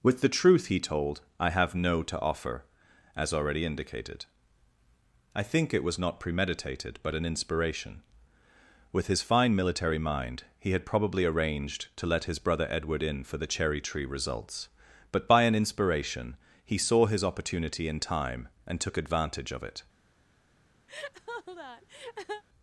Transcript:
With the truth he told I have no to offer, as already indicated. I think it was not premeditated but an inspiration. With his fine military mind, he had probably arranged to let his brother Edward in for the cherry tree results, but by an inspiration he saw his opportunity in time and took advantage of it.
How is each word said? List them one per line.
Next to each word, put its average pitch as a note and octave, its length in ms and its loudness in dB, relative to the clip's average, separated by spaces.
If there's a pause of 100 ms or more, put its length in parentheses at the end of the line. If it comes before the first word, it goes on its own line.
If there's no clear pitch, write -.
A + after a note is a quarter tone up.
With B2+ 180 4
the C3+ 80 4
truth F3+ 380 6
he F#2 120 2
told D2 420 -2 (180)
I E2+ 120 2
have F2 260 2
no F2 300 2
to - 160 -6
offer, B1+ 420 -2 (540)
as D2+ 160 -2
already D2+ 320 0
indicated. C#2+ 640 -6 (1080)
I G#2 80 -2
think D#3+ 320 0
it D#2+ 80 2
was E2+ 160 0
not F2 220 0
premeditated E2+ 800 -4
but D#2 140 -2
an D#2+ 80 -2
inspiration. D#2+ 760 -4 (920)
With F#2 160 0
his F#2 140 4
fine A#2 340 6
military F2 420 2
mind, C2+ 460 -4 (140)
he G2 120 -2
had F#2 160 0
probably F#2+ 380 2
arranged D#2 720 0
to F2+ 100 -6
let E2 180 2
his E2 140 -4
brother E2 320 0
Edward D#2 320 -2
in C#2+ 220 -2
for - 120 -8
the D#2 100 -4
cherry D2+ 340 0
tree C#2+ 240 -6
results, C2 640 -8 (420)
but - 160 -2
by A#2+ 160 8
an A#2 120 4
inspiration D#2 840 0 (280)
he G2+ 140 -2
saw A#2 280 6
his G2+ 180 0
opportunity E2 640 -4
in D#2 100 -2
time B1+ 480 -4 (200)
and F2 140 -4
took - 160 -4
advantage D#2 540 -2
of B1+ 140 -8
it. - 180 -14 (2750)